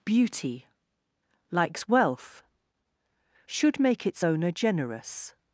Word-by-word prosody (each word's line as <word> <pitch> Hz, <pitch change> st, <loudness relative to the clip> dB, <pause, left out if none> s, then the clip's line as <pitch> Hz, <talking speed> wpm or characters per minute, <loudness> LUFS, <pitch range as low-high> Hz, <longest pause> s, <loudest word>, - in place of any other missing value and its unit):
Beauty, 205 Hz, -, 0 dB, 0.9 s
likes 175 Hz, +1 st, 0 dB
wealth, 250 Hz, +3 st, +2 dB, 1.1 s
should 300 Hz, -1 st, +2 dB
make 255 Hz, -5 st, +2 dB
its 190 Hz, -2 st, -3 dB
owner 170 Hz, 0 st, +1 dB
generous. 160 Hz, -, -3 dB
175 Hz, 85 wpm, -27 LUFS, 160-240 Hz, 1.1 s, wealth